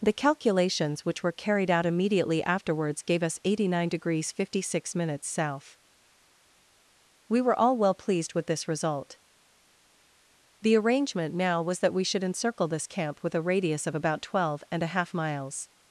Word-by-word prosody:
The 215 -1 +4
calculations 190 - +2
which 170 -2 -2
were 175 -2 +1
carried 200 +2 0
out 170 -1 +4
immediately 170 -2 +2
afterwards 160 -5 -1
gave 175 0 +1
us 165 -2 -1
eighty 200 -1 +2
nine 170 -1 +1
degrees 165 -3 -2
fifty 195 -1 -3
six 170 -1 -3
minutes 160 -5 -3
south. 150 -5 -4 1.5
We 230 +2 +4
were 245 -2 +3
all 250 +3 +5
well 200 -3 +4
pleased 175 -3 -2
with 170 -2 -2
this 165 -2 -2
result. 155 -3 -3 1.4
The 220 +1 +5
arrangement 225 - +2
now 175 -2 +2
was 180 +2 -2
that 185 - +3
we 185 0 +1
should 195 +1 0
encircle 190 +1 -1
this 160 -1 -3
camp 155 -6 -5
with 170 0 -3
a 165 - 0
radius 175 -4 +1
of 165 - -3
about 155 0 -1
twelve 165 -7 -1
and 170 - -2
a 165 0 -2
half 180 -1 -1
miles. 150 -5 -4
175 Hz, 170 wpm, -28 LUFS, 160-195 Hz, 1.5 s, all